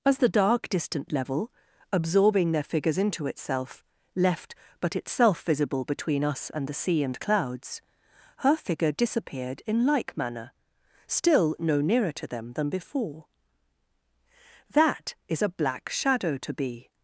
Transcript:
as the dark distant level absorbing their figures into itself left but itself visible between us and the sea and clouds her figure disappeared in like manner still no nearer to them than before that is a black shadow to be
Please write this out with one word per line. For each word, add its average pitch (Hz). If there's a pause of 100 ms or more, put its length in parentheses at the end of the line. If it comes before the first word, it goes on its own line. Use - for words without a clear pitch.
as 277
the 240
dark 208
distant -
level 143 (400)
absorbing 185
their 156
figures 156
into 185
itself - (320)
left 180 (260)
but 175
itself -
visible 135
between 143
us 147
and 139
the 143
sea 160
and 127
clouds 139 (560)
her 294
figure 156
disappeared 135
in 233
like 294
manner 120 (520)
still 190
no 156
nearer 190
to -
them 120
than 147
before 170 (1500)
that - (120)
is 165
a 202
black 131
shadow 202
to 131
be 123 (140)